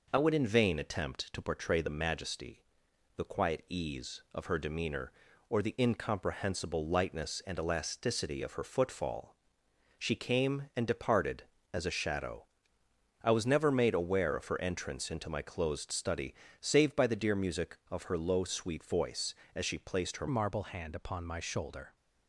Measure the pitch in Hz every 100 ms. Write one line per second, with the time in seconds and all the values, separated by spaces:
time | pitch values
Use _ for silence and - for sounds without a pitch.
0 | _ 131 156 156 117 117 104 78 - -
1 | 71 65 - - - 78 - 85 73 73
2 | 82 78 71 - 62 57 _ _ _ _
3 | _ - 85 - 90 76 _ 90 80 65
4 | 62 - _ - - 85 76 80 82 71
5 | 64 _ - - _ 107 104 - 123 110
6 | - 104 90 - 101 92 87 82 78 90
7 | 95 80 76 - - - 82 82 - -
8 | 123 - 80 69 - - - - 127 -
9 | 67 57 - _ _ _ _ _ _ _
10 | - 113 - 123 135 139 143 - 117 113
11 | - 107 71 67 - _ _ 92 85 -
12 | 90 71 64 55 - _ _ _ _ _
13 | _ _ 117 113 110 147 151 127 120 90
14 | 87 95 82 69 - - 90 87 - 65
15 | - 82 82 76 - - 80 71 - -
16 | - 80 67 - - - - 143 151 -
17 | 123 107 107 98 95 82 82 - _ 90
18 | - 87 85 92 92 - 92 78 - 90
19 | 65 - - - - - - 80 - 92
20 | 87 - 76 123 104 107 - 95 80 87
21 | - 90 85 82 - 107 78 - - _
22 | _ _